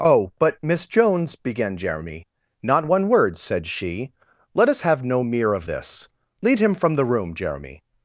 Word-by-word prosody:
"Oh, 100 - +5
but 160 -1 +3
Miss 170 +2 -1
Jones" 185 -8 +2
began 105 -6 -4
Jeremy. 80 -2 -7 0.4
"Not 160 - +3
one 190 +5 +2
word," 95 - +4
said 80 +1 -4
she, 95 +8 -5 0.4
"let - - +5
us 290 - +1
have 155 -6 +2
no 125 0 0
mere 115 -3 0
of 90 -4 -5
this. - - -8 0.3
Lead 235 +2 +3
him 215 -2 +4
from 170 -3 +1
the 135 -2 +2
room, 110 -9 -1
Jeremy!" 70 -3 -8
125 Hz, 180 wpm, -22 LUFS, -, 0.4 s, Oh